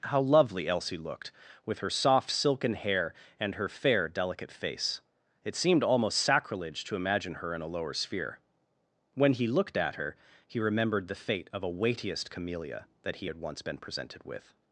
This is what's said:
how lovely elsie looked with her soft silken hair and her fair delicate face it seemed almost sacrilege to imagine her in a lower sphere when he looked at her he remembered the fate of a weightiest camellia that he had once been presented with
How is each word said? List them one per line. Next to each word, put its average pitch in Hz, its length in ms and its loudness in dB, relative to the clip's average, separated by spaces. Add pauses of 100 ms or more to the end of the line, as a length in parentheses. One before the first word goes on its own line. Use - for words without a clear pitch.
how 139 140 2
lovely 131 480 4
elsie 87 300 -2
looked 80 340 -8 (340)
with 107 140 -2
her 95 100 -2
soft 131 420 4
silken 135 420 2
hair 92 400 0 (260)
and 104 160 -2
her 101 140 -2
fair 107 400 2
delicate 90 420 -4
face - 500 -6 (420)
it 107 120 -6
seemed 165 280 6
almost 113 380 4
sacrilege 95 640 0
to 107 100 -4
imagine 95 400 0
her 85 180 -6
in 82 80 -6
a 80 60 -6
lower 82 260 -4
sphere - 460 -6 (760)
when 139 200 6
he 120 140 2
looked 143 300 0
at 82 180 0
her 76 200 -6 (320)
he - 120 -4
remembered 107 480 2
the 98 80 -4
fate 95 380 -2
of 98 100 -4
a 92 60 -2
weightiest 95 640 -2
camellia 82 540 -6 (180)
that 90 140 -4
he 95 100 -8
had 80 140 -6
once 80 220 -8
been 73 180 -8
presented - 460 -10
with - 300 -12 (180)